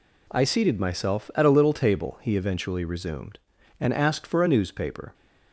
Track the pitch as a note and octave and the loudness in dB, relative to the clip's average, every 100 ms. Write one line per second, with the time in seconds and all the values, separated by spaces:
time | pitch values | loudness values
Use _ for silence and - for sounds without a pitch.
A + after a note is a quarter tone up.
0 | _ _ _ - C3+ A#3 G#3 G#2 F#2 F2 | _ _ _ -2 0 2 0 0 -2 -2
1 | G2+ G#2 - - D3+ C#3+ D3 D3 A#2 F#2+ | -4 -4 -4 2 4 6 4 2 0 0
2 | - - B2 G2+ G2 F2+ - F2+ E2+ E2+ | -4 -8 -2 -2 -2 -4 -4 -6 -4 -6
3 | F2 C#2+ A#1+ - _ _ _ _ B2 B2+ | -6 -8 -10 -18 _ _ _ _ -2 2
4 | D3 D3 - E3+ F3 B2+ F#2 - D#2 - | 2 0 -4 0 2 2 0 -4 -8 -8
5 | - _ _ _ _ | -16 _ _ _ _